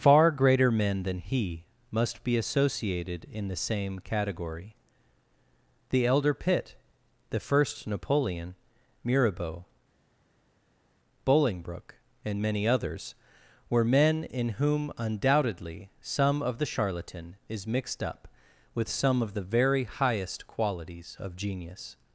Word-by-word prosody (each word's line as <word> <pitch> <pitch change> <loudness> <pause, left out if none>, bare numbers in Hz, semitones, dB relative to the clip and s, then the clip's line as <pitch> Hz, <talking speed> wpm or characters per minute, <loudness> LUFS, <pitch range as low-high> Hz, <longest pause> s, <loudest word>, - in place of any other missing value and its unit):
Far 155 +4 +9
greater 130 -3 +5
men 100 -4 +1
than 95 -1 -3
he 90 -4 -3 0.3
must 115 +1 -1
be 120 -1 +1
associated 100 - 0
in 105 -2 -5
the 95 - -4
same 100 +1 -2
category. 95 -2 -4 1.2
The 125 -2 +4
elder 145 +3 +4
Pitt, 180 +5 -1 0.6
the - - -1
first 140 -3 +1
Napoleon, 100 -6 -1 0.5
Mirabeau, 90 -10 0 1.6
Bolingbroke, 95 - +1 0.3
and 105 -1 -2
many 105 0 0
others, 125 0 0 0.6
were 120 -1 +4
men 150 +6 +5
in 120 -7 -3
whom 150 +1 +1
undoubtedly 110 - 0
some 140 +1 +2
of 125 -2 -2
the 150 - 0
charlatan 90 - -4
is 110 -2 -7
mixed 125 +3 -2
up - - -6 0.5
with 115 -2 -2
some 130 +3 +2
of 110 -3 -3
the 105 - -3
very 125 +7 +3
highest 115 -6 -1
qualities 85 -5 -5
of 95 -3 -8
genius. 90 -2 -7
110 Hz, 120 wpm, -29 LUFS, 95-130 Hz, 1.6 s, Far